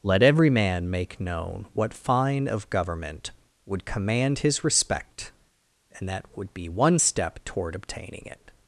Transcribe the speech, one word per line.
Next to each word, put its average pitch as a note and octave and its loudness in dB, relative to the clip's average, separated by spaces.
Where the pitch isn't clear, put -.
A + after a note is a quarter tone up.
Let G2 4
every D3+ 8
man F#2 2
make F2+ -4
known F2 -6
what A2 0
fine C3+ 0
of G#2+ -4
government E2 -4
would G2 -6
command A#2+ 0
his D3 0
respect, - -2
and F#2+ -6
that F#2 -8
would G2+ -12
be F2 -10
one B2+ 4
step - 0
toward E2+ -6
obtaining - -12
it. - -18